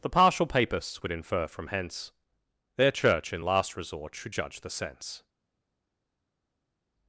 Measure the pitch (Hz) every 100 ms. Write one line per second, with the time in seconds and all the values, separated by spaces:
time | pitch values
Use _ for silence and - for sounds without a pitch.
0 | - 170 185 - 175 135 113 90 - -
1 | 90 85 - 95 78 - 80 98 87 -
2 | - _ _ _ _ _ _ - 135 -
3 | 123 85 - 90 85 95 - - 85 78
4 | 76 - - 104 73 - 78 - 85 67
5 | - - _ _ _ _ _ _ _ _
6 | _ _ _ _ _ _ _ _ _ _